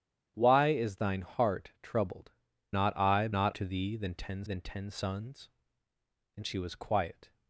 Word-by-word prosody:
why 130 +6 +8
is 115 -10 +1
thine 95 -3 -1
heart 90 - 0
troubled? - - -3 0.4
not 100 0 +2
I 100 +3 +4
not 100 0 +2
to 100 0 -6
thee 95 +3 -3
than 95 -5 -5
ten 95 +4 -8
than 100 -3 -6
ten 100 +4 -9
sons? 100 +7 -6 0.9
and 105 - -10
she 100 - -3
was 90 -2 -6
quiet. - - -2
100 Hz, 150 wpm, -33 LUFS, 95-105 Hz, 0.9 s, why